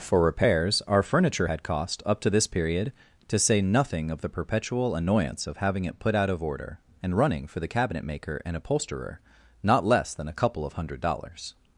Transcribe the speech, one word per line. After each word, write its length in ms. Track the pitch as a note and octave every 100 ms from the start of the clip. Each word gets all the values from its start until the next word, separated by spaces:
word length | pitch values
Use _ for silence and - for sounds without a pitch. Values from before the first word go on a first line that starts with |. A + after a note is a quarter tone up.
For 200 | - F#2+
repairs, 600 | E2 - B2+ E2 F2+ G2+ -
our 160 | G2+
furniture 440 | - D3+ F3 -
had 180 | E2+ D#2+
cost, 400 | - D#2 F2 - -
up 140 | G#2
to 100 | A2+
this 160 | G#2 -
period, 460 | F#2 D#2+ F2 B2 - - _ -
to 120 | G#2+
say 220 | - G#2+
nothing 500 | F#2+ A#2 C#3+ E2+ D#2
of 100 | D#2+
the 80 | F2
perpetual 680 | - E2 A2 - B2 B2
annoyance 520 | E2 E2+ G#2+ C#2+ - -
of 120 | D2+
having 260 | G2 F#2+
it 140 | F2+ -
put 160 | A2+
out 160 | G#2+ G2
of 120 | F2
order, 360 | D#2+ C2+ C2 E2+ _ _
and 140 | F#2 F2+
running 300 | D3 D#2 C#2+
for 140 | -
the 80 | D#2+
cabinet 360 | A#2 B2 F2
maker 360 | D2+ D2 - D2
and 120 | F2 E2
upholsterer, 640 | - D3 - C2+ G1+ - _ _ _ _
not 220 | G2+ A#2
less 300 | F#2 A#2 C#2+
than 140 | - D2+
a 40 |
couple 320 | - A#2+ E2
of 100 | C#2+
hundred 260 | - D#2 C2+
dollars. 540 | E2+ D2 - - - _ _